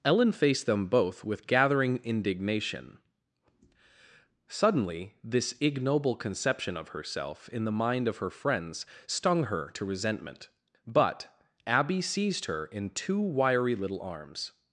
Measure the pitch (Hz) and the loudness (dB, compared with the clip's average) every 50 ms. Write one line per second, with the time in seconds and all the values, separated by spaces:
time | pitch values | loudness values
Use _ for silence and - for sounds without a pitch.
0 | - 143 165 220 247 226 - - 151 143 135 - - - 107 101 98 90 117 123 | 4 4 4 6 6 4 4 4 4 4 4 2 2 2 2 2 2 4 4 4
1 | 95 90 101 - - 107 104 - _ - 123 127 135 139 143 139 131 127 127 123 | 4 4 -2 -6 -6 -6 -6 -6 _ 2 4 4 4 4 4 2 2 2 0 -2
2 | - 117 113 110 98 104 92 90 95 101 110 110 - - - 65 64 - - - | -2 -2 -2 0 0 0 -2 0 -2 -2 -2 -2 -2 -4 -8 -10 -12 -16 -20 -20
3 | _ _ _ _ _ _ _ _ _ _ _ _ _ _ _ _ _ _ _ - | _ _ _ _ _ _ _ _ _ _ _ _ _ _ _ _ _ _ _ -20
4 | - - - - _ _ _ _ _ _ - - 202 220 208 143 101 87 85 85 | -20 -20 -20 -20 _ _ _ _ _ _ 0 4 4 4 6 4 0 0 -2 -6
5 | 95 104 _ _ - 113 117 123 113 - - - 143 151 139 135 127 135 143 151 | -8 -12 _ _ -8 0 0 0 0 0 -4 0 0 0 0 2 0 2 2 2
6 | 139 135 117 - - 107 95 - - 135 127 - - 101 90 82 80 - - 76 | 2 0 -2 0 -4 -6 -4 0 0 -2 0 0 -4 -6 -6 -6 -8 -8 -10 -10
7 | 76 - - 82 69 73 76 - - - - 117 110 110 107 107 113 120 123 127 | -8 -6 -6 -6 -6 -6 -8 -12 -14 -10 -4 -4 -2 0 0 0 0 0 0 0
8 | 123 113 104 - 101 90 - - - 139 131 95 85 82 80 - - - - - | 0 -2 -2 -2 -6 -6 -6 -2 -2 0 0 0 -2 -6 -10 -12 -14 -14 -18 -20
9 | - - - - - 185 175 170 147 101 104 82 71 76 - - 104 98 98 92 | -10 -8 -8 0 2 2 2 2 2 0 -2 -4 -4 -6 -6 -6 -4 -4 -2 -2
10 | 101 110 110 92 - 73 64 - - - _ _ _ _ _ _ _ 117 113 151 | -2 -2 -2 -4 -6 -12 -14 -16 -20 -20 _ _ _ _ _ _ _ -2 0 2
11 | 127 90 - - - - _ _ _ _ _ _ _ 113 117 131 147 147 190 185 | 2 2 0 -6 -14 -20 _ _ _ _ _ _ _ 0 2 2 2 2 -2 -2
12 | 175 - - 202 202 208 180 - - - 82 78 78 - - 104 101 98 - - | -2 -2 -2 -2 -2 -2 -2 -4 -4 -4 -4 -4 -6 -6 -6 -6 -6 -6 -6 -6
13 | - - 190 202 208 190 147 131 131 131 127 123 123 123 120 98 98 92 98 87 | -2 -2 0 0 0 0 0 2 2 4 4 2 2 0 0 -2 -2 -4 -4 -6
14 | 95 92 85 76 76 71 80 - - - _ _ _ _ | -6 -8 -8 -10 -12 -12 -12 -12 -12 -12 _ _ _ _